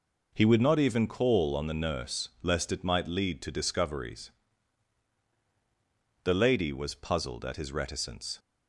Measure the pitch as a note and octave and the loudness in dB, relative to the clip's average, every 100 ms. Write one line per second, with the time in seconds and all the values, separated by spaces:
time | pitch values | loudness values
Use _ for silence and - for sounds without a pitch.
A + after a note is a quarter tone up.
0 | _ _ _ - A2 A2+ C3 D#3+ C#3 A2+ | _ _ _ 4 6 8 6 4 2 2
1 | A2 - B2+ G#2+ D2+ C#2+ D#2 D#2+ D#2+ C#2 | -2 0 2 4 2 0 -2 -2 -2 -4
2 | A#1+ - - _ F2 F2 - F#2 F2+ F2+ | -6 -8 -8 _ 0 0 0 -4 0 0
3 | D#2+ F2+ G2 E2+ - - - - E2+ C#2+ | 0 -2 -2 -4 -6 -4 -4 -2 -2 -4
4 | A#1 - - _ _ _ _ _ _ _ | -8 -12 -18 _ _ _ _ _ _ _
5 | _ _ _ _ _ _ _ _ _ _ | _ _ _ _ _ _ _ _ _ _
6 | _ _ - F#2 A#2+ B2 D#2 C2+ C#2+ - | _ _ 0 4 4 4 0 -2 -8 -10
7 | - E2+ C#2+ A#1 B1+ C2 C#2 C#2+ C2+ C2+ | -2 -2 -2 -8 -8 -8 -6 -6 -6 -6
8 | - A1 - - _ _ | -10 -10 -12 -14 _ _